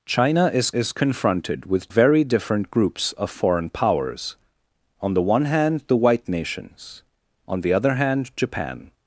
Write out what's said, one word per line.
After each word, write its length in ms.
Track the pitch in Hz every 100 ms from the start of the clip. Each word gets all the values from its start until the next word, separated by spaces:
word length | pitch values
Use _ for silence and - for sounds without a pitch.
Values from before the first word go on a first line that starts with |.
China 420 | - - 131 165 180
is 180 | 127 117
is 200 | 120 113
confronted 720 | - 139 127 110 92 - 76 92
with 240 | 95 -
very 360 | 113 127 156
different 460 | 139 113 - 107 95
groups 420 | 120 95 - -
of 180 | - 101
foreign 380 | - 98 87 82
Powers, 680 | - 113 80 65 62 - - _ _ _ _ _ _
on 140 | 98
the 60 | 92
one 260 | 90 117 143
hand 360 | 156 156 156 -
the 80 | 123
white 320 | 120 120 -
nations, 760 | 87 78 - - - - - _ _ _ _ -
on 140 | 92
the 120 | 87
other 220 | 95 135
hand 360 | 131 139 135 127 -
Japan. 560 | 127 - 71 62 - _